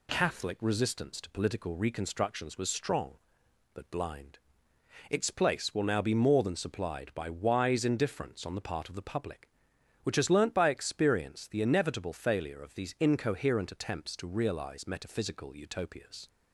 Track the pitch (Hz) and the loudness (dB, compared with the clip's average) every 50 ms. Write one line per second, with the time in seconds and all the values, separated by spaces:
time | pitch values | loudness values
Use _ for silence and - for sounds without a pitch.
0 | _ - - - 180 165 - - - 87 - _ 113 110 107 104 127 120 - - | _ -4 2 2 2 2 2 -2 -4 -4 -4 _ 2 2 4 4 2 0 0 -6
1 | 80 69 - - - - - 95 101 107 - 113 - 90 85 82 104 117 113 - | -8 -10 -10 -12 -14 -8 -2 0 2 2 2 0 -4 -6 -2 0 0 0 0 -2
2 | 98 - - - 104 104 - - 82 78 - - 95 - - - - - 185 147 | -4 -4 0 0 0 0 0 -8 -10 -10 -6 -4 -4 -4 -4 -4 0 0 0 0
3 | 90 65 69 - _ _ _ _ _ _ _ _ _ _ _ 76 69 _ - 87 | 0 -4 -10 -20 _ _ _ _ _ _ _ _ _ _ _ -16 -14 _ -4 -4
4 | 87 82 76 71 69 69 - - _ _ _ _ _ _ _ _ _ _ - - | -4 -4 -4 -10 -14 -18 -20 -20 _ _ _ _ _ _ _ _ _ _ -20 -20
5 | - - - - - - - - 185 156 82 - - - - 104 101 104 104 104 | -8 -6 -4 -4 -4 -6 0 2 2 2 2 0 -6 -4 -2 0 2 2 2 2
6 | 98 110 110 113 117 135 147 135 104 95 87 - - 87 - - 95 85 76 67 | 2 4 4 6 6 8 6 6 6 2 -2 -4 -8 -8 -6 -4 -4 -4 -4 -6
7 | 69 - _ - 82 82 85 85 98 117 120 123 123 127 127 117 117 120 120 110 | -10 -10 _ -8 -8 -6 -6 0 2 2 4 4 4 4 2 2 2 2 2 2
8 | 139 143 - - - 64 - - - 85 87 104 - - 87 80 78 - 85 98 | 0 -2 -2 -10 -12 -12 -10 -10 -8 -6 -6 -6 -4 -4 -4 -4 -4 -6 -10 -10
9 | - - - 147 - - - _ - _ _ _ _ _ _ _ _ _ _ _ | -10 -6 -8 -6 -6 -8 -14 _ -20 _ _ _ _ _ _ _ _ _ _ _
10 | _ 139 120 151 135 - 175 202 220 226 - 190 175 156 135 - - - - - | _ 0 2 2 4 6 6 6 6 4 4 4 4 4 2 0 -4 -8 0 4
11 | 156 147 123 90 73 67 - - - - - 107 107 117 143 190 185 160 123 - | 4 4 4 4 0 -6 -12 -16 -14 -6 -2 0 4 4 4 4 4 2 -2 -4
12 | 87 87 78 - - 123 110 95 80 71 71 69 73 73 - - 95 87 - _ | -6 -6 -8 -2 0 2 2 2 0 -4 -8 -10 -14 -12 -8 -8 -8 -8 -2 _
13 | 160 151 147 - - 117 98 - - 139 123 110 92 - - _ - - 104 80 | 4 4 4 4 2 -2 -2 2 2 2 2 2 0 -2 -8 _ -6 -6 -6 -6
14 | - - - - - 87 90 110 117 110 90 78 69 67 69 69 - - 95 - | -6 -10 -10 -10 -8 -4 0 2 2 2 0 0 -4 -6 -8 -10 -6 -6 -6 -6
15 | - - - - 107 101 95 - 80 69 - 73 73 - - 92 90 - - - | -6 -6 -4 -4 -4 -4 -6 -8 -12 -12 -12 -14 -12 -8 -6 -6 -6 -6 -8 -16
16 | - - - - - _ _ _ _ _ | -16 -14 -16 -16 -16 _ _ _ _ _